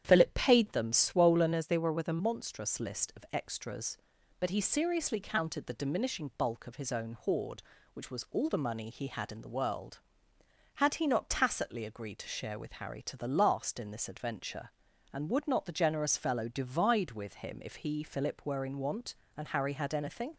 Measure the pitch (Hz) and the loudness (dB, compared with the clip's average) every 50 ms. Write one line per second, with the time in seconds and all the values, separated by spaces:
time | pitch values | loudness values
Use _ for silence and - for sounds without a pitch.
0 | _ - 185 185 - - _ - - - 247 240 214 - - 123 113 113 113 - | _ 8 8 8 8 6 _ 0 8 8 8 8 8 4 2 0 0 2 2 2
1 | - - - 180 175 170 170 170 170 160 165 165 160 - 175 165 165 165 156 165 | 2 4 6 8 8 8 8 8 6 4 4 0 2 2 2 2 2 2 0 0
2 | 156 - 160 165 190 226 233 - - - - - 107 - - - 120 98 95 - | 0 0 -2 0 0 0 -2 -2 -8 -10 -8 -6 -6 -4 -2 -2 -4 -4 -2 -4
3 | - - - - - - - 147 - - - - - 120 107 113 113 - - _ | -6 -6 -6 -18 -12 -6 -6 -6 -4 -4 -10 -8 -8 -8 -8 -6 -6 -8 -8 _
4 | _ _ _ _ _ _ _ _ 185 175 180 208 196 - - 285 330 349 349 339 | _ _ _ _ _ _ _ _ -2 0 0 0 0 2 0 0 2 2 0 -2
5 | - - - 202 - - - 208 160 160 - 156 - - 123 - 143 135 151 190 | -2 -2 -4 -4 -4 -2 -2 -2 -2 -2 -4 -6 -6 -6 -6 -4 -2 -2 0 0
6 | 240 262 - - 156 135 _ - 143 120 117 - - 123 - - 135 - 131 113 | 0 -2 -4 -6 -8 -8 _ 0 0 0 0 -4 -10 -14 -10 -8 -6 -2 -2 -2
7 | 113 113 117 - - 202 175 131 107 110 113 - - - - - _ _ _ - | -4 -4 -8 -4 0 0 2 2 0 -4 -8 -12 -14 -20 -20 -20 _ _ _ -14
8 | 127 - 131 117 - _ - 185 285 320 220 170 139 120 117 110 107 113 - - | -10 -8 -8 -8 -8 _ -2 0 0 2 0 0 0 0 -2 -2 -6 -8 -6 -6
9 | 139 131 - 120 104 - 110 110 107 113 113 131 131 113 104 - 92 - - - | -8 -6 -4 -6 -6 -6 -8 -12 -10 -6 -4 -2 0 0 -2 -4 -8 -12 -16 -20
10 | _ _ _ _ _ _ _ _ - _ _ _ _ _ _ - 277 294 - - | _ _ _ _ _ _ _ _ -20 _ _ _ _ _ _ 2 2 2 2 2
11 | 330 294 254 - - _ - - 262 240 - - - - 107 117 110 110 - - | 2 2 2 2 2 _ 0 0 2 0 2 -4 -6 -4 -4 -6 -6 -6 -8 -8
12 | 113 107 98 - - - - - - 110 107 107 113 - - - 101 101 117 - | -8 -8 -8 -10 -10 -8 -8 -6 -4 -6 -6 -6 -8 -12 -10 -10 -8 -8 -8 -8
13 | - - - 123 120 123 135 170 208 185 107 110 - - - - 110 104 104 101 | -10 -10 -8 -6 -4 0 2 4 4 4 4 2 -2 -6 -6 -6 -8 -6 -6 -8
14 | - - 113 - - 117 113 90 - - - - - - _ _ _ _ _ _ | -8 -8 -8 -6 -6 -6 -6 -6 -8 -8 -8 -8 -10 -12 _ _ _ _ _ _
15 | _ _ - 135 147 160 226 294 - 302 269 - - - 165 - 175 156 156 156 | _ _ -6 -6 -2 0 0 0 0 0 -2 -2 -2 -4 0 2 2 2 2 2
16 | 151 147 - - - 143 127 120 110 120 - 139 131 123 127 160 190 226 240 220 | 0 0 -2 0 0 -2 0 0 -2 -4 -4 -4 -6 -2 0 2 2 4 4 2
17 | 185 - 110 104 101 101 - - - 95 98 107 - - - - - 151 151 151 | 0 -2 -4 -8 -8 -8 -8 -10 -10 -8 -8 -8 -10 -10 -12 -6 -4 -4 -2 -2
18 | 151 - - 139 139 147 - - - 147 139 135 135 131 139 139 135 139 170 233 | -6 -4 -4 -2 -2 -2 -2 -4 -4 -4 -2 -2 -2 -4 -4 -2 -2 -2 -2 -4
19 | - - - _ _ _ _ - 151 - - 143 135 139 139 135 151 139 156 147 | -6 -10 -14 _ _ _ _ -10 -8 -2 0 0 0 0 0 -2 -2 -2 0 -2
20 | 147 135 - - 233 294 311 | -2 -4 -4 -6 -8 -6 -4